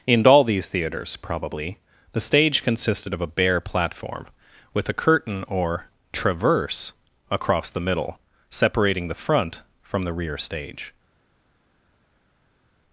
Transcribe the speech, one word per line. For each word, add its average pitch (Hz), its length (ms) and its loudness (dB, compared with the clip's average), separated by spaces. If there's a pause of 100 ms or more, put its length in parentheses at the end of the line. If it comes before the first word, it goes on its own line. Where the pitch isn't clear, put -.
In 117 180 4
all 139 180 10
these 104 240 0
theaters, 78 540 -4
probably, 78 560 -6 (360)
the 113 80 -2
stage 151 420 2
consisted 110 500 0
of 85 80 -4
a 85 60 -2
bare 92 340 2
platform, - 640 -4 (480)
with - 160 -2
a - 40 -4
curtain 113 540 0
or 85 420 -2 (220)
"traverse" 98 800 0 (360)
across 92 400 0
the - 100 -6
middle, 87 400 -4 (300)
separating 98 600 0
the 78 60 -6
front 110 460 -2 (220)
from 95 200 -4
the 87 100 -4
rear 82 240 -6
stage. - 560 -10 (2000)